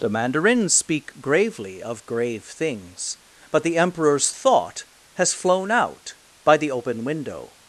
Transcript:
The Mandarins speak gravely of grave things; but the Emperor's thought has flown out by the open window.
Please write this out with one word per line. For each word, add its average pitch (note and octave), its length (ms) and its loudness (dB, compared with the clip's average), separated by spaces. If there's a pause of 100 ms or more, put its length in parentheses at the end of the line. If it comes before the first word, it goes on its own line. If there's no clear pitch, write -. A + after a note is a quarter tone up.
The A2 80 -2
Mandarins D#3 640 2
speak - 480 -2
gravely C3 640 -2
of A2 220 -10
grave A#2 400 -4
things; G#2 720 -8 (340)
but D3+ 120 2
the E3 140 0
Emperor's E3 540 2
thought C#3 540 2 (300)
has F3+ 180 0
flown F#3+ 380 0
out B2 440 -2 (300)
by D3+ 100 8
the D3+ 160 -2
open A#2+ 320 -4
window. A#2 520 -8 (120)